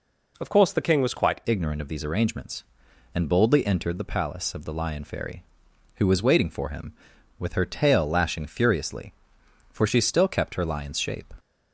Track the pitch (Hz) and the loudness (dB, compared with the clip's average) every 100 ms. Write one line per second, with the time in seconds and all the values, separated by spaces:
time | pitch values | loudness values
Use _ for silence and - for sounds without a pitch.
0 | _ _ _ _ - 202 190 - 156 151 | _ _ _ _ 2 4 4 2 2 2
1 | 127 - 82 85 - 107 80 76 71 76 | 2 2 0 0 -2 0 0 -2 -4 -4
2 | 76 87 113 - - - _ _ _ _ | -2 0 0 -2 -12 -14 _ _ _ _
3 | _ - 78 90 113 147 101 92 85 87 | _ -4 2 4 6 4 4 0 0 -4
4 | - 98 76 80 - 80 78 78 80 76 | -4 -4 -4 -6 -8 -8 -6 -4 -2 -4
5 | 76 - 50 - - _ _ _ _ _ | -8 -8 -8 -10 -18 _ _ _ _ _
6 | 98 92 113 160 92 - 71 80 - - | 2 4 4 2 0 -4 -8 -8 -10 -16
7 | - _ _ _ 90 - 90 - 151 117 | -20 _ _ _ -4 -2 -2 0 2 4
8 | 76 85 87 - 76 - 120 85 - - | 2 0 0 -4 -8 0 2 2 -4 -10
9 | - _ _ _ _ _ _ - 110 123 | -14 _ _ _ _ _ _ -2 2 2
10 | - 156 185 - 82 - 82 76 71 - | 2 2 2 0 -2 -2 -2 -4 -6 -6
11 | - 107 - - _ _ _ | -6 -8 -12 -20 _ _ _